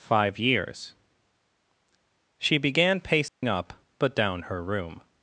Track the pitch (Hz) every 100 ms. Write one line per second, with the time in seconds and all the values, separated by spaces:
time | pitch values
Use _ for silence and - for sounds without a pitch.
0 | - 110 104 101 120 117 - - - _
1 | _ _ _ _ _ _ _ _ _ _
2 | _ _ _ _ - 151 139 139 180 190
3 | - 160 143 _ 123 95 - - _ _
4 | 135 - 101 90 - 92 87 101 85 98
5 | _ _